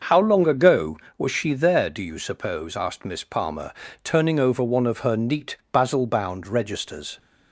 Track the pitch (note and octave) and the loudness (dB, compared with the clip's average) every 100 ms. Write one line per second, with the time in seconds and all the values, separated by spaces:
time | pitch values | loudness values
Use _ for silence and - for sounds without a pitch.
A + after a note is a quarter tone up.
0 | - F3 G#3+ G3+ E3 C3+ F3+ B2+ D#2 D#2 | 4 4 6 4 4 6 6 6 0 -8
1 | - _ - - D#3 C3 E3+ E3+ F2+ D#2+ | -16 _ -4 -2 -2 2 2 2 0 -4
2 | F2+ D2+ - G2 G#2+ E2 E2 G2 F#2 - | -8 -8 -10 -8 -6 -6 -6 -6 -6 -6
3 | G2+ F2 - A#2 E2 D2+ C#2+ - - - | -10 -10 -6 -4 -4 -6 -12 -14 -20 -14
4 | - E3 D#3+ D#3 C3 B2 A#2+ B2 A#2+ A2+ | -2 0 2 2 2 2 0 0 0 0
5 | B2 A2 A#2 D3+ - - _ B2+ B2+ C#3 | -2 0 -2 -4 -6 -18 _ 0 2 0
6 | A#2+ G#2+ F#2+ F#2 F2+ A#2 G2+ G2+ - D2+ | 0 -2 -2 -8 -4 -4 -2 -8 -8 -12
7 | D2+ - _ _ _ | -14 -16 _ _ _